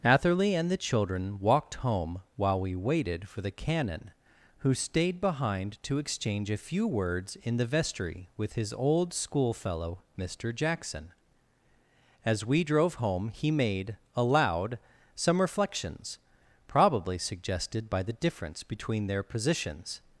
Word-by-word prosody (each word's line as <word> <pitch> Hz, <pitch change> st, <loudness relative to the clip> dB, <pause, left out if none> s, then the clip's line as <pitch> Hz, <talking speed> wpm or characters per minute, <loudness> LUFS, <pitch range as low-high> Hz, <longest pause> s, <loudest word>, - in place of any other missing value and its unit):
Atherley 175 Hz, +10 st, +6 dB
and 170 Hz, +1 st, +1 dB
the 190 Hz, -, +3 dB
children 100 Hz, -, -1 dB
walked 125 Hz, +10 st, +4 dB
home 95 Hz, -8 st, -2 dB
while 95 Hz, -2 st, +2 dB
we 95 Hz, 0 st, -3 dB
waited 105 Hz, -, -1 dB
for 100 Hz, -, -9 dB
the 100 Hz, 0 st, -4 dB
Canon, 145 Hz, -, -3 dB, 0.5 s
who 135 Hz, -, +4 dB
stayed 175 Hz, +7 st, +1 dB
behind 110 Hz, -, -1 dB
to 140 Hz, 0 st, -1 dB
exchange 105 Hz, -8 st, -2 dB
a 105 Hz, -, 0 dB
few 190 Hz, -, -1 dB
words 95 Hz, -, -2 dB
in 120 Hz, 0 st, -1 dB
the 120 Hz, 0 st, +1 dB
vestry 95 Hz, -, -1 dB
with 105 Hz, -1 st, -4 dB
his 110 Hz, -3 st, -3 dB
old 165 Hz, +7 st, +2 dB
schoolfellow, 95 Hz, -, -1 dB, 0.2 s
Mister 95 Hz, +5 st, -5 dB
Jackson. 120 Hz, -, -2 dB, 1.2 s
As 110 Hz, -1 st, +1 dB
we 145 Hz, +8 st, +4 dB
drove 155 Hz, +2 st, +4 dB
home 100 Hz, -2 st, -1 dB
he 150 Hz, +9 st, 0 dB
made, 115 Hz, -7 st, 0 dB, 0.2 s
aloud, 120 Hz, -, +3 dB, 0.4 s
some 170 Hz, +1 st, +4 dB
reflections, 190 Hz, -, -1 dB, 0.5 s
probably 90 Hz, -1 st, +5 dB
suggested 95 Hz, +5 st, -3 dB
by 95 Hz, -3 st, 0 dB
the 115 Hz, +4 st, -4 dB
difference 115 Hz, -, -3 dB
between 110 Hz, -1 st, -3 dB
their 100 Hz, 0 st, -1 dB
positions. 115 Hz, -, -2 dB
115 Hz, 135 wpm, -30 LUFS, 95-150 Hz, 1.2 s, Atherley